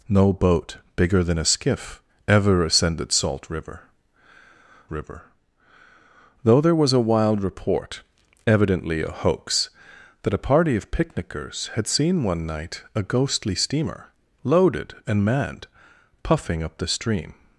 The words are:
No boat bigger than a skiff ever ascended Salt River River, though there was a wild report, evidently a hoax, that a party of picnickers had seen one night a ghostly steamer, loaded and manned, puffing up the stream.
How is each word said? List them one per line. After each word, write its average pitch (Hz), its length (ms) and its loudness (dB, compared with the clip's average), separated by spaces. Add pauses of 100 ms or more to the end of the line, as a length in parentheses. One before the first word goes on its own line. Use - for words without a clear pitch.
No 98 240 6
boat 90 440 0 (180)
bigger 90 280 4
than 85 140 0
a 80 80 -2
skiff - 560 -2 (260)
ever 98 380 4
ascended 80 480 0
Salt - 380 -4
River - 320 -10 (1080)
River, - 340 -12 (1160)
though 117 180 6
there 170 140 2
was 147 180 2
a 127 80 4
wild 110 420 2
report, - 600 -4 (440)
evidently 98 560 2
a 82 80 -6
hoax, - 600 -2 (520)
that 104 120 -2
a 95 40 -4
party 147 380 2
of - 140 -6
picnickers - 840 -8
had 110 120 -4
seen 165 360 0
one 85 240 -2
night 80 360 -10 (120)
a 107 80 -2
ghostly 120 520 -2
steamer, - 560 -6 (320)
loaded 151 520 2 (120)
and 104 180 2
manned, 107 420 -2 (560)
puffing 85 400 -2
up 80 140 -8
the 87 100 -6
stream. - 480 -4 (240)